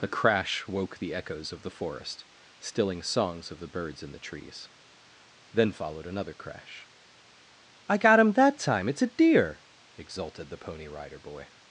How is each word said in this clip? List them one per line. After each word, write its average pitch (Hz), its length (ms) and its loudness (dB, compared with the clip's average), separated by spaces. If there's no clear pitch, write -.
A 101 40 -6
crash - 600 0
woke 95 300 -4
the 87 160 -6
echoes 78 380 -8
of 82 100 -14
the - 80 -10
forest, 73 560 -10
stilling 95 440 -2
songs 87 480 -2
of 78 80 -14
the 82 80 -10
birds 78 340 -8
in 71 120 -12
the 69 60 -18
trees. - 500 -14
Then 110 180 4
followed 78 360 -8
another 90 260 -6
crash. - 560 -16
"I 202 100 2
got 220 220 8
him 220 140 8
that 277 240 6
time. 107 320 0
It's 139 140 0
a 247 40 2
deer," 233 540 4
exulted 80 520 -10
the 85 80 -10
Pony 78 300 -12
Rider 73 320 -14
Boy. 71 300 -16